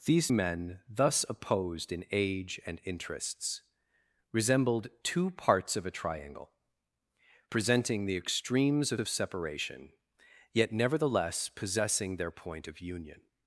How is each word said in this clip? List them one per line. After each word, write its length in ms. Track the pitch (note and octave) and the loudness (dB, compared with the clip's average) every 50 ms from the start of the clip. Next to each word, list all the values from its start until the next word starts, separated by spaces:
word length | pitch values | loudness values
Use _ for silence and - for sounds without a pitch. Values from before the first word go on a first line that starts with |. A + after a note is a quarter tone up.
| - | 4
These 280 | - D#3 E3+ D#3 - | 4 4 4 6 4
men, 500 | B2+ G#2+ F#2 F2 E2+ E2+ F2 F2 F2+ F#2 _ - | 4 4 4 2 0 -2 -6 -8 -10 -12 _ -8
thus 380 | G#2+ B2+ C3+ D3+ C#3+ - - - | 0 2 2 4 4 0 -2 -4
opposed 640 | A#2+ _ - - A#2 G2 F#2 F2 E2+ E2 - - | -8 _ -2 0 0 0 2 -2 -4 -6 -6 -6
in 140 | F2 E2+ - _ | -6 -8 -4 _
age 480 | - G2+ G2+ G2 F#2+ F#2+ F#2 F2+ - - - | 0 2 2 2 0 -4 -4 -8 -10 -10 -8
and 160 | - E2+ D#2+ _ | -10 -10 -8 _
interests, 760 | F#2+ F2+ E2+ - - E2 C2+ - - - _ - - - - _ _ _ _ _ _ _ _ _ _ _ _ _ _ | -8 -6 -6 -6 -8 -8 -6 -6 -8 -8 _ -8 -8 -8 -8 _ _ _ _ _ _ _ _ _ _ _ _ _ _
resembled 560 | - A2+ A2 A#2+ C3 C3 C3 B2 A#2 A2+ G#2 - _ _ | 0 0 4 6 6 6 6 4 2 2 -2 -6 _ _
two 260 | _ - - F3 F3+ F#3+ | _ -2 0 0 0 0
parts 460 | F3+ - - - G#2 F#2+ - - - | -2 0 4 4 4 4 4 -2 -4
of 80 | G#2+ F2 | -4 -4
a 60 | F#2 | -6
triangle, 600 | - - - F2 D#2+ D2+ D2 C#2+ C#2+ C#2+ C#2+ _ _ _ _ _ _ _ _ _ _ _ _ _ _ _ _ _ _ _ _ _ | -8 -4 -4 -4 -4 -4 -8 -12 -14 -14 -16 _ _ _ _ _ _ _ _ _ _ _ _ _ _ _ _ _ _ _ _ _
presenting 560 | - A2+ F#2+ G#2 A#2+ B2 A#2+ - A#2 G#2 G2 | -2 0 4 4 4 4 4 2 -2 0 0
the 100 | G2 F#2+ | 0 -2
extremes 760 | F2+ E2+ - - - - - B2 C3 C#3 C#3+ D3 D3 C#3+ - | -2 -2 -4 -4 -4 -2 0 2 2 4 4 2 2 0 0
of 100 | A#2+ A2 | -2 -2
of 100 | A2 | -2
separation, 880 | - - - G#2 - - F#2 E2+ D#2 D2+ C#2 - - C2+ C2 C2+ C2+ _ _ _ _ _ _ - - - - - _ | -4 -2 -4 -4 -4 -4 -6 -6 -6 -4 -6 -8 -8 -8 -14 -16 -20 _ _ _ _ _ _ -20 -20 -20 -20 -20 _
yet 220 | _ A2+ A2 - A2 | _ 2 2 2 4
nevertheless 760 | A2 A#2 B2+ D3+ D#3 D#3 C#3+ A#2 G2 E2+ E2+ - - - | 2 2 4 4 2 2 4 4 2 2 2 -4 -4 -6
possessing 720 | - _ - A2+ G2 F#2 A2 G#2+ G#2 - - G#2 F#2+ F#2+ | -6 _ -8 -6 -2 0 0 2 2 0 -2 -2 -2 -2
their 140 | E2+ F2 E2 | -4 -4 -6
point 360 | - - - F2 D#2+ D#2+ D#2 | -6 -8 -10 -8 -8 -8 -10
of 140 | E2 D#2+ - | -12 -12 -10
union. 400 | F2 F2 F2+ F2 D#2+ D2+ D2 - _ _ _ _ _ | -10 -8 -8 -8 -10 -12 -16 -18 _ _ _ _ _